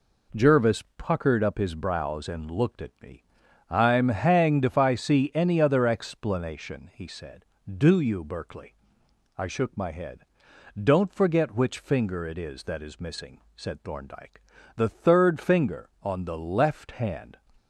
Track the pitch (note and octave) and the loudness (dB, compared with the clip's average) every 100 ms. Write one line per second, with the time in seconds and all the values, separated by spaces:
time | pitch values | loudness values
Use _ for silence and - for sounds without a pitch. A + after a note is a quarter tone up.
0 | _ _ _ G#2+ C3+ D3+ A2 G#2 - - | _ _ _ 2 6 6 4 0 -6 -14
1 | - E3 C#3+ A#2 G#2 - G2 D#2+ F#2+ E2+ | -4 0 2 2 0 0 -4 -4 -4 -2
2 | D2 D2+ D#2 E2+ D#2 F2 A#2+ - - _ | -4 -6 -8 -10 -8 -4 -4 -4 -16 _
3 | - C2+ _ _ _ _ _ E2+ A#2+ B2 | -20 -20 _ _ _ _ _ 2 2 4
4 | B2 G2+ C#3+ F3+ D#3+ D3 B2+ - C3 B2 | 2 2 4 4 4 2 2 2 2 0
5 | - C#3+ C#3 D3+ F3 E3+ D3 C3 A#2+ A2+ | 2 2 2 0 0 2 4 4 2 0
6 | - - A2 F#2 E2 D#2 - C#2 C#2+ - | -6 -8 -4 -4 -4 -10 -12 -14 -16 -16
7 | F2 - D2+ C2 _ _ - F#2+ D3 F#3 | -14 -14 -18 -18 _ _ -14 2 4 4
8 | C3 F#2+ D2+ E2+ - - - _ _ _ | 0 -2 -6 -10 -10 -16 -18 _ _ _
9 | _ _ _ - F#2+ - B2+ - F2+ D#2+ | _ _ _ -8 -8 -4 -4 -4 -6 -6
10 | D#2 B1+ _ _ _ - - - G#2 E3 | -12 -14 _ _ _ -20 -16 -2 4 4
11 | G3+ - F#3+ E3 D3 A2 B2+ - - C3+ | 4 0 2 2 0 0 -2 -2 -2 0
12 | G#2 F2+ E2 E2 D#2+ C2+ - D#2+ D2+ - | 0 -4 -6 -6 -8 -10 -8 -8 -10 -10
13 | E2+ - C#2+ B1+ _ - G#2 D#2 - C#2+ | -12 -10 -16 -20 _ -12 -10 -8 -10 -10
14 | C#2 - - _ _ - - - A2+ - | -10 -18 -20 _ _ -20 -20 -2 -2 2
15 | - F3+ F3+ D#3+ - F3+ B2 D2+ - _ | 4 6 6 2 0 2 2 -4 -14 _
16 | G2+ F#2 F2+ D#2+ E2 G2 D3+ - - - | -6 -4 -6 -8 -4 0 0 -2 -16 -6
17 | A2+ E2 A#1+ - _ _ | -6 -6 -12 -20 _ _